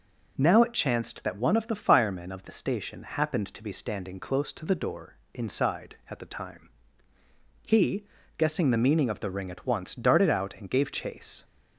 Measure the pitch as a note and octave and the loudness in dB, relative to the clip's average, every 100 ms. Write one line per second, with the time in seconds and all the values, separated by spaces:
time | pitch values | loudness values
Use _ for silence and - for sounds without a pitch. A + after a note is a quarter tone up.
0 | _ _ _ - C#3+ G#3 A#3 - C#3 A#2+ | _ _ _ 2 6 6 6 2 0 2
1 | A2+ - - G2 B2 G#3+ - - - C#3+ | 0 -2 -6 0 2 2 0 -4 4 6
2 | G#2+ F#2 F2 F#2+ - - - A#2 - G2 | 6 -2 -6 -8 -8 -6 -4 -4 -6 -12
3 | - - D3+ A#2+ G2+ - A2 F#2+ - G2+ | -10 -4 -2 -2 -4 -6 -8 -6 -6 -6
4 | F#2 F#2 - C3+ D3 - D#3+ E3+ G2 E2+ | -6 -10 -2 -2 -2 -6 -4 -2 -2 -6
5 | E2 - _ - A2+ - A#2 F2 - - | -14 -20 _ -8 -4 0 0 -2 -12 -20
6 | - - - - F#2 F2+ - _ _ _ | -14 -14 -12 -10 -10 -12 -20 _ _ _
7 | _ _ _ _ - _ - A3 C3+ G3 | _ _ _ _ -20 _ 2 4 4 0
8 | - _ _ - D#3 - D3+ A#2 B2+ D#3+ | -8 _ _ -2 0 2 2 4 4 2
9 | B2+ G2+ G2+ F#2+ F#2+ F2+ - G#2+ F#2 - | 0 -2 -4 -4 -6 -8 -2 -2 -2 0
10 | A#2+ D#3 F#3+ G2+ F#2+ - G2+ B2+ C#3+ - | 2 4 4 2 -2 -8 -2 0 0 -4
11 | - - - - - _ _ | -8 -8 -10 -10 -12 _ _